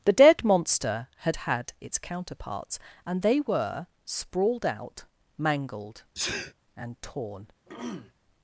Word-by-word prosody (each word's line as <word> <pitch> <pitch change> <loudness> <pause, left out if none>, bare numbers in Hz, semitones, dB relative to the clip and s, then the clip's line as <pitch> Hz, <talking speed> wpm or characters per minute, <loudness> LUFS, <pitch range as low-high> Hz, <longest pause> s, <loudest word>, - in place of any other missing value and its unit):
The 205 - +5
dead 300 +7 +10
monster 170 - +2
had 165 -1 -1
had 120 - -3
its - - -3
counterparts, 175 +1 -8 0.3
and 180 +1 -3
they 235 +7 +4
were, 295 - -2 0.2
sprawled 215 +6 -1
out, - - -6 0.3
mangled, 135 -9 -3 0.7
and 120 +1 -12
torn. 105 -1 -10
165 Hz, 105 wpm, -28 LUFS, -, 0.7 s, dead